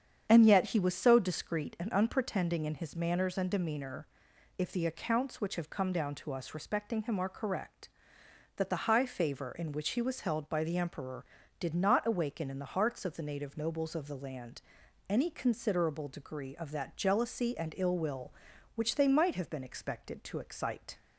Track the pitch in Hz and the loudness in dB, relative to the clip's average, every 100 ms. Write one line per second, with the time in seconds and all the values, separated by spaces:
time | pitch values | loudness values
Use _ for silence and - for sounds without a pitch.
0 | _ _ - 233 220 196 208 220 180 - | _ _ 8 10 12 8 6 2 2 4
1 | 247 233 180 - - 160 147 - 180 196 | 6 6 4 -4 -4 -2 -4 -6 -2 2
2 | 226 - 247 196 170 165 151 151 170 165 | 2 0 0 -2 0 0 -2 -4 -6 -4
3 | 170 175 185 185 185 190 170 147 139 135 | -2 0 0 -2 0 0 -2 -4 -6 -10
4 | - _ _ _ _ - 180 190 165 - | -14 _ _ _ _ -4 -2 0 -2 -2
5 | - 233 262 - 190 - 151 - 185 170 | 0 0 0 -4 -4 -4 -6 -2 0 0
6 | 143 147 - 131 - 151 - 208 - 220 | -2 -4 -6 -6 -6 -12 -4 -4 -2 -4
7 | 214 196 190 - 208 160 - _ - _ | -2 -2 -2 -4 -4 -4 -6 _ -20 _
8 | _ - - - _ - 185 170 - 226 | _ -20 -20 -20 _ -4 -2 0 4 2
9 | 262 - 160 135 127 - 160 147 - 240 | 2 0 0 0 -6 -4 -4 -2 -2 -2
10 | 240 254 190 156 147 156 160 175 175 - | -2 -2 -2 -2 -2 -2 0 0 -2 -4
11 | 131 127 - - - _ 170 170 196 254 | -8 -8 -12 -20 -20 _ -2 2 4 4
12 | 233 185 147 - 139 135 139 185 220 - | 4 0 -2 -2 -6 -6 -4 0 0 0
13 | 175 - 147 143 143 151 160 160 160 165 | -8 -4 -6 -4 -6 -4 -4 -2 -4 -4
14 | 139 139 135 131 120 - - - - _ | -6 -8 -8 -8 -10 -14 -20 -20 -20 _
15 | - 214 330 - 254 226 - 180 165 147 | -2 0 0 0 0 0 0 2 0 -2
16 | 143 147 - 151 135 135 151 147 139 - | -8 -10 -10 -8 -8 -8 -6 -6 -6 -2
17 | 190 202 240 - 240 240 160 - 185 180 | 2 2 0 -2 -2 -2 -4 -2 0 0
18 | 156 135 123 - - - - - 226 - | -2 -4 -10 -16 -20 -20 -12 -4 -2 4
19 | 277 269 349 180 165 147 127 - - 120 | 4 6 4 0 -4 -6 -8 -8 -8 -8
20 | - - - 156 - - 117 - - - | -8 -10 -6 -8 -8 -6 -4 -4 -12 -18
21 | _ | _